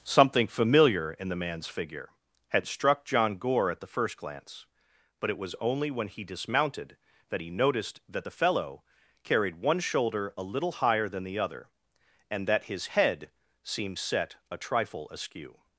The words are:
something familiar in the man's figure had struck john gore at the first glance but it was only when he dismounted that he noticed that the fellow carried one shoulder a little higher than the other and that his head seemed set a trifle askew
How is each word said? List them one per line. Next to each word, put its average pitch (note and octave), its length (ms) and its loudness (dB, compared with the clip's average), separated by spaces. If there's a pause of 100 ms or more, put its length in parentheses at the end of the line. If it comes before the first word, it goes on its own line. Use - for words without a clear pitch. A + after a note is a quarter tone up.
something C3+ 440 6
familiar A2+ 640 4
in F#2+ 160 -6
the F2+ 60 -2
man's E2+ 320 -6
figure D#2 420 -8 (400)
had G#2 180 0
struck - 380 2
john A2 320 2
gore A#2 320 2
at E2+ 120 -4
the - 60 -12
first A#2 300 -4
glance - 480 -12 (540)
but G#2+ 100 -2
it G2 80 -4
was F#2 240 -8
only C#3 300 -2
when A#2 160 -4
he G#2+ 160 -12
dismounted A2+ 720 -2 (320)
that F#2+ 120 -4
he E2+ 100 -8
noticed A#2+ 580 0
that F#2+ 160 -6
the - 80 -10
fellow G2 540 -2 (400)
carried G2+ 320 0
one C#3+ 240 0
shoulder A2 580 -2
a F#2+ 60 -6
little C3+ 300 -4
higher A2 360 2
than F#2 140 -6
the F#2+ 160 -6
other D2 300 -6 (600)
and G2 200 -4
that G#2+ 160 2
his F#2 220 -8
head F#2+ 440 0 (320)
seemed G2 360 -6
set F2+ 360 -4 (160)
a F2 60 -8
trifle F#2 540 -4
askew D2+ 480 -14 (200)